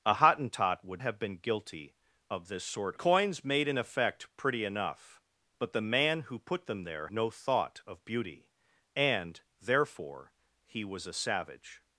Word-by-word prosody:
A 105 -1 +6
Hottentot 135 - +5
would 95 +6 -10
have 115 -5 -3
been 100 -3 -5
guilty 85 -8 -4 0.4
of 95 -3 -5
this 90 -1 -7
sort 95 -1 -4
coins 185 -3 +4
made 140 +1 +3
an 140 - +1
effect 120 - 0
pretty 120 -5 0
enough, 100 0 -5 0.4
but - - -3
the - - 0
man 145 +9 +4
who 125 -4 -10
put 180 +5 -4
them 100 - -5
there 80 -3 -7
no 110 +1 0
thought 115 - -1
of - - -15
beauty, 110 -9 -6 0.4
and, 115 -13 +2 0.2
therefore, - - 0 0.3
he 110 -2 -7
was 95 -3 -8
a - - -9
savage. - - -4
110 Hz, 160 wpm, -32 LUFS, 95-140 Hz, 0.4 s, A